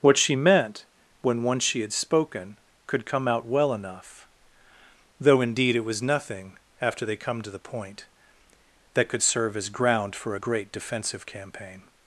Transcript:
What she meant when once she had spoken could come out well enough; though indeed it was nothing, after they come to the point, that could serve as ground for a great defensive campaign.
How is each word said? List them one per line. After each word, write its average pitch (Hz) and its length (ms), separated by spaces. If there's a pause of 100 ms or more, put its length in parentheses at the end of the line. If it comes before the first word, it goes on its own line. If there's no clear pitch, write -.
What 143 160
she - 180
meant 139 520 (340)
when 117 220
once 123 200
she - 180
had 107 120
spoken 107 640 (300)
could 127 180
come 135 220
out 117 180
well 139 260
enough; 95 560 (920)
though 135 220
indeed 120 340
it 113 100
was 110 160
nothing, 117 560 (240)
after 120 240
they 107 100
come 117 280
to 107 80
the 98 80
point, 104 480 (880)
that 127 120
could 120 140
serve 113 340
as 101 140
ground 107 460
for 107 200
a 101 60
great 107 320
defensive - 560
campaign. 95 560 (240)